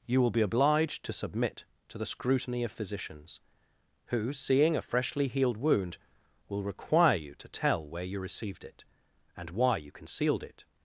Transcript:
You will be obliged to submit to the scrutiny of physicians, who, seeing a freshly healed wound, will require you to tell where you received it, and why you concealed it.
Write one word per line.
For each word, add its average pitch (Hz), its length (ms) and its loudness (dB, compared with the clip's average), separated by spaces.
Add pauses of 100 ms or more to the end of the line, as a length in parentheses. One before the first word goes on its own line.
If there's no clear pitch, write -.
You 127 160 2
will 120 100 4
be 113 100 2
obliged 139 640 2
to - 80 -4
submit 104 520 -4 (240)
to - 80 -12
the 107 80 -2
scrutiny 123 580 0
of 117 80 -4
physicians, 85 720 -8 (680)
who, 120 260 0
seeing 143 440 4
a 104 40 0
freshly 131 480 0
healed 123 300 2
wound, 107 400 2 (500)
will 101 160 -4
require 139 520 2
you 73 200 -6
to - 120 -16
tell 95 380 0
where 82 180 -6
you 95 160 -4
received 92 440 -6
it, - 220 -16 (520)
and 82 120 -8
why 110 280 2
you 73 140 -10
concealed 120 520 -2
it. - 220 -16 (180)